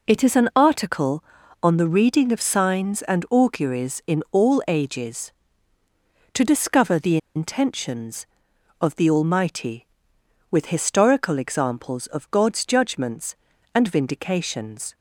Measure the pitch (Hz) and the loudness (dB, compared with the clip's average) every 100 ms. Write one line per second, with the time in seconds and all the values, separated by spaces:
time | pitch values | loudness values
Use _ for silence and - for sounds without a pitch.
0 | - 214 254 262 240 262 302 294 190 - | 2 4 4 4 4 4 4 4 -4 -2
1 | 135 151 _ - _ _ 175 170 170 185 | -2 -2 _ -20 _ _ 2 2 2 4
2 | 233 302 247 226 - 202 185 185 190 202 | 4 2 2 0 0 0 0 0 -4 -6
3 | - 185 - 247 247 - 143 123 127 - | -2 -4 2 2 2 0 -4 -2 -6 -8
4 | - 156 - 196 233 269 - 156 139 - | -4 -4 0 2 4 2 0 -2 -2 -6
5 | 120 113 - _ _ _ _ _ _ _ | -10 -10 -14 _ _ _ _ _ _ _
6 | _ _ _ - 254 294 - 277 233 170 | _ _ _ -2 2 2 2 0 2 0
7 | 180 160 _ 156 160 - 269 - - 120 | 0 -2 _ -8 -6 -2 -4 -4 -10 -10
8 | 113 - - _ _ _ _ _ 165 - | -10 -14 -18 _ _ _ _ _ -4 2
9 | 160 156 160 180 175 - 123 113 _ _ | 2 2 2 0 -2 -6 -10 -10 _ _
10 | _ _ _ _ _ 165 - 165 - 196 | _ _ _ _ _ -2 -2 -4 -2 2
11 | 220 269 - 143 127 - 131 120 - 127 | 4 2 0 -4 -4 -2 -2 -4 -8 -10
12 | - 151 - 202 220 - - 254 254 - | -8 -12 -2 0 0 -2 0 0 0 -2
13 | 123 113 - - _ _ _ 233 226 160 | -6 -6 -12 -16 _ _ _ 0 2 0
14 | 131 - - 185 - 123 110 107 - _ | -2 -6 -4 -4 -4 -8 -10 -12 -14 _